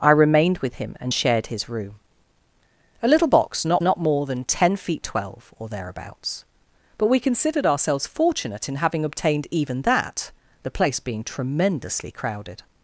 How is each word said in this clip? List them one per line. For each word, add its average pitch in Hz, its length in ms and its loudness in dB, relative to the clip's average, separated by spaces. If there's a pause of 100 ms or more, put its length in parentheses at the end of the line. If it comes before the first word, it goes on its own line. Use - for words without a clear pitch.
I 151 100 6
remained 151 480 6
with 127 160 -4
him 107 240 -8
and 127 140 -4
shared 120 360 0
his 110 200 -8
room 107 280 -8 (1040)
a 233 60 0
little 311 200 6
box - 380 2
not 170 180 2
not 175 160 2
more 151 280 2
than 127 180 -4
ten 185 320 2
feet - 280 -4
twelve, 101 600 -8
or 113 80 -8
thereabouts; - 760 -10 (520)
but 214 100 2
we 254 120 4
considered 269 460 0
ourselves 143 420 0
fortunate 311 600 -2
in 139 80 -4
having 156 260 -2
obtained 151 480 0
even 139 300 -2
that, - 500 -2 (320)
the 131 80 -6
place 151 280 0
being 110 240 -6
tremendously 139 880 -2
crowded. 104 520 -8 (220)